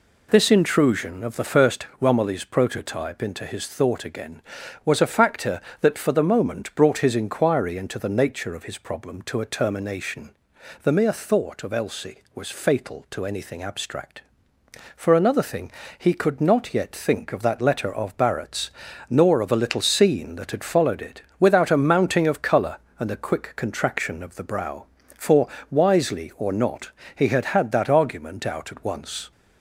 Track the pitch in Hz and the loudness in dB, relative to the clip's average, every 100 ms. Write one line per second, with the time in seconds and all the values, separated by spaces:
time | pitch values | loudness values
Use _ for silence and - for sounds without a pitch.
0 | _ _ _ 214 - 208 165 - 143 98 | _ _ _ 4 6 4 4 4 4 2
1 | 92 90 117 120 120 143 131 - - _ | -6 -10 -8 -8 2 4 4 2 -12 _
2 | 131 120 101 92 - - 123 107 - 85 | 2 2 0 -4 -2 0 0 -2 -8 -8
3 | 82 85 107 90 104 101 - - 135 110 | -8 -6 -8 -8 -10 -10 -12 -2 0 0
4 | - - 82 80 - - - - - 147 | -8 -12 -14 -16 -18 -18 -18 -6 -2 2
5 | 156 - 226 - 107 87 - - 151 147 | 2 4 2 2 -6 -6 -10 0 0 0
6 | - 147 156 233 151 85 - - 151 - | 0 0 2 2 0 -4 -10 2 2 4
7 | 139 117 107 - 160 156 90 90 95 120 | 0 0 -4 0 0 2 -2 -6 -8 -6
8 | 104 101 135 - - 82 - - - 82 | -2 0 0 -2 -10 -10 -12 -16 -10 -10
9 | 87 87 - 113 110 - 113 101 101 98 | -10 -14 -6 -6 -6 -2 -2 -2 -6 -8
10 | - - - _ _ _ - - 147 160 | -10 -12 -16 _ _ _ -20 -4 0 2
11 | 226 - - 208 87 - 98 117 101 - | 2 -2 0 0 0 -10 -6 -4 -4 -8
12 | 95 - _ - 98 - - 135 - - | -14 -18 _ -14 -14 -2 0 0 -2 -16
13 | - - 98 101 - 85 95 - - - | -12 -8 -6 -6 -10 -10 -10 -10 -10 -10
14 | - - _ _ _ _ _ - - - | -12 -20 _ _ _ _ _ -20 -20 -4
15 | - 165 202 277 - 90 90 - - - | 4 6 6 2 -2 -8 -10 -16 -20 0
16 | 180 170 156 135 156 240 - 117 - - | 0 2 -2 2 4 4 2 -4 -4 -4
17 | - 104 - 107 117 110 127 - 98 110 | -2 -2 -2 -2 -2 2 0 0 -4 -6
18 | 101 - 123 78 - - - - - - | -8 0 0 0 -6 -8 -10 -12 -20 -20
19 | - 131 180 147 104 117 117 - - - | 0 4 6 4 2 0 0 -2 -2 4
20 | 202 107 76 85 - 107 - 170 151 92 | 4 4 -6 -12 -10 -10 0 2 2 -2
21 | - - _ _ 190 190 165 151 143 175 | -10 -16 _ _ 4 6 4 2 4 4
22 | 180 175 160 143 - 147 85 - _ _ | 4 2 2 0 2 2 2 -10 _ _
23 | 110 - - 170 - - 113 - 131 - | -6 -6 -4 -4 -4 -8 -8 -2 -2 -2
24 | - 82 90 - 95 101 82 71 - _ | -6 -8 -12 -12 -8 -6 -6 -10 -16 _
25 | _ - - 151 123 - - 139 185 190 | _ -12 4 4 4 -8 -2 2 4 4
26 | 135 92 80 - 101 98 120 - - _ | 0 -8 -10 -6 -4 0 -2 -2 -18 _
27 | - - 139 135 - 196 123 117 104 147 | -20 -2 0 2 2 0 2 0 4 4
28 | 147 87 78 95 104 78 - - 107 80 | 2 -4 -14 -8 -8 -8 -12 -10 -8 -8
29 | - - - _ _ _ | -10 -14 -14 _ _ _